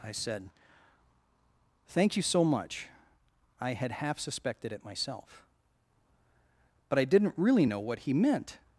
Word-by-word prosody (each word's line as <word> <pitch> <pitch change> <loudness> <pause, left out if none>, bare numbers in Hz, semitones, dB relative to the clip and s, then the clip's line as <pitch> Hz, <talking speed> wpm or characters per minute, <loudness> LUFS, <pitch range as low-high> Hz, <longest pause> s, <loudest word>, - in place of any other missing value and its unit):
I 105 - -11
said: 105 -2 -5 1.4
"Thank 195 +3 +2
you 200 - +1
so 175 +1 +4
much! 150 -6 -1 0.7
I 125 0 -3
had 125 0 -4
half 150 +4 -4
suspected - - -5
it - - -11
myself." - - -7 1.4
But 140 - 0
I 135 - +5
didn't 195 +5 +4
really 210 +2 +5
know 100 -1 +1
what 115 0 -5
he 135 - -2
meant. 270 - +1
140 Hz, 135 wpm, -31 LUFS, 120-185 Hz, 1.4 s, I